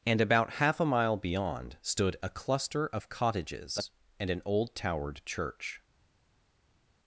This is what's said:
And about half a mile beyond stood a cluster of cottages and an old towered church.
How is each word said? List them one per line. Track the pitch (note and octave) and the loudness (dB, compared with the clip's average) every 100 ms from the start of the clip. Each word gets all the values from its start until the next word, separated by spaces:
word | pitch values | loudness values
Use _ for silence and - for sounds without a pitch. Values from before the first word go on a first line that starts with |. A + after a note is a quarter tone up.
And | - A2 | 2 4
about | G#2+ A#2 A2+ | 6 4 4
half | - D3 D#3 | 2 0 2
a | |
mile | D#3+ B2 A2+ | 2 4 2
beyond | G#2+ F2+ F#2 F#2 C2 B1 - | 0 0 0 0 -4 -8 -10
stood | - - F#2+ - | -6 0 0 0
a | F#2 | -8
cluster | - - C3+ - D3+ D3+ | -6 -2 0 0 -4 -4
of | G#2+ - | -6 -8
cottages | - A#2+ G#2 D#2 - F#2 - - _ _ _ | 0 0 0 -4 -10 -6 -6 -6 _ _ _
and | F#2+ | -2
an | F2 | -2
old | G2+ G#2 A#2 | 0 0 0
towered | - G#2 D#2+ D2 C#2+ | -2 -2 -2 -4 -8
church. | - - D#2 - - - _ _ _ _ _ _ _ _ _ _ _ _ | -8 -4 -4 -6 -10 -10 _ _ _ _ _ _ _ _ _ _ _ _